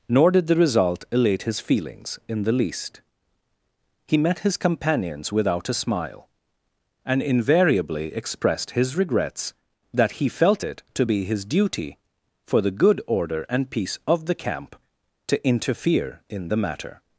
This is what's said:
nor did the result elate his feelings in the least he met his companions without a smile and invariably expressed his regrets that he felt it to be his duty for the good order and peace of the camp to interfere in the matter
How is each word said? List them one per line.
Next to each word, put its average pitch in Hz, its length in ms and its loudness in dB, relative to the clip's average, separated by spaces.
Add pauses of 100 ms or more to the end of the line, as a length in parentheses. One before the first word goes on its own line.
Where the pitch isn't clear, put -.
nor 143 240 6
did 180 160 4
the 160 80 4
result 110 560 2
elate 113 320 2
his 110 160 -4
feelings 73 680 -4
in 110 160 -4
the 107 80 0
least 117 500 -4 (1040)
he 156 100 2
met 165 220 0
his 202 180 -2
companions 117 720 -2
without 98 380 0
a 127 40 -2
smile 85 560 -4 (760)
and 131 160 0
invariably 113 920 2
expressed - 580 -2
his 127 260 -2
regrets 120 560 -2 (400)
that 117 200 2
he 139 160 -2
felt 185 360 2
it 76 200 -8 (120)
to 131 100 2
be 107 220 2
his 101 200 -2
duty 113 540 -2 (460)
for 113 180 2
the 98 80 2
good 165 380 2
order 82 420 -2
and 131 200 -2
peace - 360 -4
of 160 200 0
the 170 80 -2
camp 73 420 -8 (500)
to - 200 0
interfere 120 800 0
in 92 220 -8
the 107 80 0
matter 85 440 -6 (180)